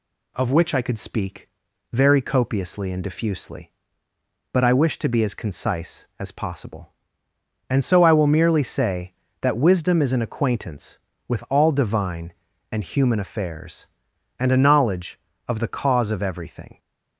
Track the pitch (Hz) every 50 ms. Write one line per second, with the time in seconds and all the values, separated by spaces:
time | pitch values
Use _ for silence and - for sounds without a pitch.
0 | _ _ _ _ _ _ _ - 131 117 135 160 170 - - 131 123 - 117 -
1 | - - - 113 98 95 _ - - _ _ _ _ _ _ _ _ _ - 117
2 | 135 139 143 139 127 - - 131 120 - - 101 90 - - - 98 95 92 92
3 | 90 95 - - - 107 95 - - - 80 78 82 _ _ _ _ _ _ _
4 | _ _ _ _ _ _ _ _ _ _ - 127 120 120 127 131 156 156 - -
5 | - 127 113 117 110 104 - - - 107 92 - - 113 92 85 85 - - -
6 | - _ _ _ 98 - - - 107 92 87 - - - - 80 82 _ _ _
7 | _ _ _ _ _ _ _ _ _ _ _ _ _ _ 127 139 135 - 185 180
8 | 175 165 160 156 151 143 151 156 165 170 165 156 135 - - - 123 104 92 90
9 | 90 90 _ _ _ _ _ _ - 131 107 117 135 175 190 175 151 185 175 165
10 | 147 120 131 127 113 - - - 147 127 123 - - 87 73 71 - - - _
11 | _ _ _ _ _ - 123 110 - _ 135 143 151 160 147 139 127 101 113 104
12 | 98 92 85 82 85 85 _ _ _ _ _ _ _ _ - 107 101 - - 143
13 | 135 123 117 107 95 - - 110 98 87 80 78 80 82 - - - _ _ _
14 | _ _ _ _ _ _ _ _ 127 127 131 127 135 143 147 151 131 110 95 90
15 | 87 - - _ _ _ _ _ _ - 120 110 113 104 - - - 139 127 123
16 | 117 104 107 90 101 95 85 87 82 78 - - 78 - - _ _ _ _ _
17 | _ _ _